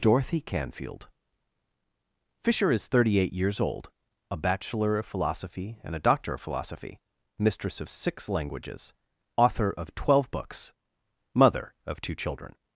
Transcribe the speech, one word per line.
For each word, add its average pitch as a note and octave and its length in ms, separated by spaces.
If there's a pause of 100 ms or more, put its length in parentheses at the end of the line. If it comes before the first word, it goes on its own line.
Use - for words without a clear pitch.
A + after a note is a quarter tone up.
Dorothy C3 400
Canfield B1 680 (1300)
Fisher G3 280
is A2+ 160
thirty A2+ 320
eight F#2 140
years F#2+ 260
old, C#2+ 320 (400)
a G2 40
bachelor G#2+ 640
of A2 80
philosophy F#2+ 800
and E2 120
a D#2+ 40
doctor A#2+ 340
of B1 80
philosophy, - 560 (400)
mistress G#2 420
of D#2+ 80
six - 400
languages, C#2+ 680 (440)
author A#2 400
of - 160
twelve C#3 380
books, - 420 (600)
mother - 400 (100)
of D#2+ 160
two - 140
children. - 400 (200)